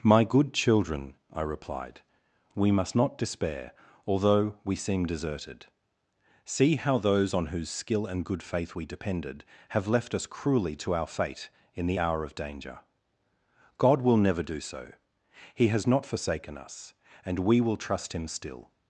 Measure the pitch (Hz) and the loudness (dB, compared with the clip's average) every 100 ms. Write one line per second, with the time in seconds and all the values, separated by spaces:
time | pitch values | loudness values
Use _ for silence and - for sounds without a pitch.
0 | 107 110 110 127 147 - - 110 90 76 | 8 6 6 4 2 0 4 4 2 -6
1 | 69 - _ 80 78 76 - 67 64 - | -8 -16 _ -6 -4 -6 -8 -10 -10 -16
2 | _ _ _ _ _ - 101 98 92 120 | _ _ _ _ _ 0 2 2 2 0
3 | 135 - 113 - 85 71 62 _ - _ | 0 -2 -6 -4 -4 -4 -12 _ -20 _
4 | - 98 101 104 104 101 98 95 - 95 | -2 2 6 4 2 -4 -6 -4 -2 -2
5 | 85 80 80 76 - 62 - _ _ _ | 0 -2 -4 -8 -12 -16 -20 _ _ _
6 | _ _ _ _ - - 135 147 147 127 | _ _ _ _ -12 2 2 4 0 2
7 | 101 101 98 95 80 87 80 - - 107 | 4 4 2 0 -2 -4 -6 -10 -4 -4
8 | 104 92 85 90 - 87 87 90 78 - | -2 -6 -4 -6 -4 -6 -4 -8 -10 -8
9 | 104 90 71 71 - - _ 110 104 117 | -4 -4 -6 -12 -18 -20 _ -2 0 -2
10 | - 104 - - 143 131 87 76 - 85 | 0 -6 -6 -6 0 0 0 -4 -2 -2
11 | 78 - 80 67 - _ _ - 87 92 | -2 -4 -4 -6 -16 _ _ -4 -2 0
12 | 85 80 76 - 73 71 65 60 _ _ | 0 -2 -4 -8 -10 -10 -14 -16 _ _
13 | _ _ _ _ _ _ _ - 127 139 | _ _ _ _ _ _ _ 2 4 4
14 | 123 113 101 85 80 76 - 69 62 - | 4 6 4 2 -4 -8 -8 -14 -16 -20
15 | _ _ _ - - - 117 110 107 131 | _ _ _ -20 -20 2 2 4 2 0
16 | - - - 78 - 71 67 - - _ | 0 -6 -2 -4 -6 -14 -16 -18 -20 _
17 | _ - 95 90 92 120 117 104 - 98 | _ -14 -6 -2 4 4 4 -2 -2 -4
18 | - 87 80 - 76 64 - _ | -4 -8 -6 -10 -12 -14 -18 _